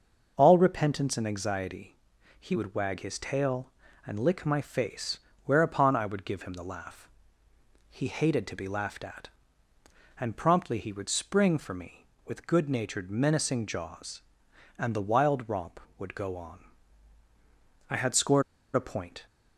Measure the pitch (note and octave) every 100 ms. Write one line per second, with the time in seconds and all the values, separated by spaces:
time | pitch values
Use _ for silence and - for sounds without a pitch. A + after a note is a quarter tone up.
0 | _ _ _ - C#3+ F3+ F3+ - D3+ C#3
1 | C#3 - G#2+ G#2 G#2 G2 F#2 F#2 G2+ _
2 | _ _ _ - - C#3+ G2+ G#2+ G2 F#2+
3 | G2+ - - C3+ C#3 B2+ C3 _ - -
4 | - G#2 C3+ F#3 D3+ D3 - - A2 -
5 | - - _ _ - C#3+ E3 - C3+ B2+
6 | G#2+ G2+ - G2 - F2+ F2 F2+ - -
7 | - - _ _ _ _ _ _ _ -
8 | B2+ - D#3 C#3+ G2 - G2 G2+ G2+ -
9 | F#2+ - - _ _ _ _ _ - -
10 | - - A#2+ G#2 D#3+ F3+ - A2+ A2+ G2+
11 | G2 - - G3 G3+ D3+ - F2+ F2 -
12 | _ _ - A#2+ - E3+ C#3+ B2+ G#2+ G#2
13 | F#2 G#2+ C#3 D#3 - B2+ G#2 F#2 E2 E2+
14 | - - _ _ _ - - - B2 A2
15 | G2 A#2 D3 C#3 A2 G2+ E2+ - - _
16 | F#2+ - G2 F2+ E2 F2+ - _ _ -
17 | - - _ _ _ _ _ _ _ A2
18 | B2+ - - C#3 C3+ _ _ C3 - G#2+
19 | F2 - - _ _